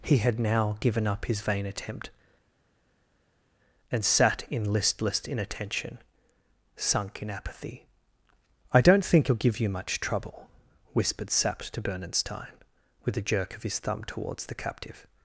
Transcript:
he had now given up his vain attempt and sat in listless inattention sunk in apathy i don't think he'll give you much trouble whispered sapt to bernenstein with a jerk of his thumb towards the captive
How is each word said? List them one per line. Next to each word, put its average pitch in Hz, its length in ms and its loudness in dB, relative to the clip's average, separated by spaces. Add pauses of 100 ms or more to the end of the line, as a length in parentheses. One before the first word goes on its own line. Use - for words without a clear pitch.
he 147 140 4
had 113 220 2
now 110 400 2
given 113 260 2
up 104 200 -2
his 107 160 -2
vain 101 240 -2
attempt 110 440 -8 (1800)
and 110 140 -2
sat - 460 2
in 104 220 -2
listless 104 480 0
inattention - 760 -6 (760)
sunk - 480 -2
in 107 80 -6
apathy - 560 -10 (880)
i 127 80 8
don't 185 240 8
think - 240 6
he'll 123 100 4
give 113 240 2
you 113 80 2
much 95 320 -4
trouble - 480 -4 (440)
whispered - 380 0
sapt - 440 -2
to 123 80 -2
bernenstein 92 680 -4 (520)
with 113 120 0
a 107 60 -2
jerk 98 320 0
of - 100 -14
his 101 140 -4
thumb 107 260 -4
towards - 420 -6
the - 80 -8
captive - 520 -10 (180)